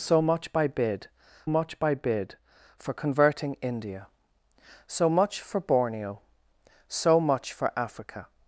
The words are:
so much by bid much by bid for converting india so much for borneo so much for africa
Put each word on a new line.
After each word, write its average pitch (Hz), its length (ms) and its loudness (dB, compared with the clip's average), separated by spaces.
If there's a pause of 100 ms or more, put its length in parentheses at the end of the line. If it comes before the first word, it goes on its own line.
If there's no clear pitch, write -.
so 165 180 4
much 160 320 0
by 160 140 2
bid 117 440 -2 (360)
much 156 320 -2
by 151 140 0
bid 110 460 -2 (420)
for - 120 -8
converting 147 680 2
india 107 460 -6 (800)
so 165 240 0
much 185 300 2
for - 200 -6
borneo 110 600 0 (680)
so 165 320 4
much 147 340 0
for - 240 -2
africa - 520 -8 (180)